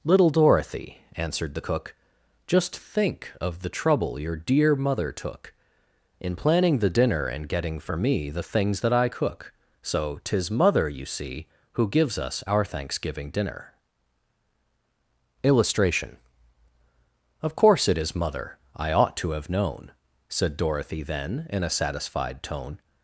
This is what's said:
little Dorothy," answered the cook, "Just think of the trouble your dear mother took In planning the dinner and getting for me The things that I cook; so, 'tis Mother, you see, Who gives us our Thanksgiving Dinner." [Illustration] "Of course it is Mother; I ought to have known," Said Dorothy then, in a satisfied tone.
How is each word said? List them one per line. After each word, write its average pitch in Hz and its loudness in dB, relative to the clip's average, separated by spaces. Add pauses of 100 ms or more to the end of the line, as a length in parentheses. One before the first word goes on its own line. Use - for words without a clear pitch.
little 175 6
Dorothy," 143 2 (140)
answered 80 -4
the 80 -4
cook, - -6 (520)
"Just - 2
think - -4
of 87 -4
the 90 -4
trouble 85 0
your 80 -4
dear 147 4
mother 135 -2
took - -10 (680)
In 90 -4
planning 165 4
the 104 4
dinner 87 2
and 73 -6
getting 80 -2
for - -4
me 87 0
The 82 -4
things 101 0
that 117 2
I 120 2
cook; - -6 (300)
so, 78 -2
'tis 92 -2
Mother, 123 2
you 67 -8
see, - -8 (260)
Who 113 0
gives 143 0
us 65 -6
our 104 2
Thanksgiving 73 -6
Dinner." - -6 (1700)
[Illustration] 104 4 (1300)
"Of 156 -4
course 214 6
it 82 4
is 78 -4
Mother; 78 -4 (160)
I 78 -2
ought 101 4
to 85 -4
have 76 -6
known," 87 -4 (360)
Said 80 -2
Dorothy 78 -2
then, 80 -6
in 98 0
a 80 -2
satisfied 69 -4
tone. 73 -8 (240)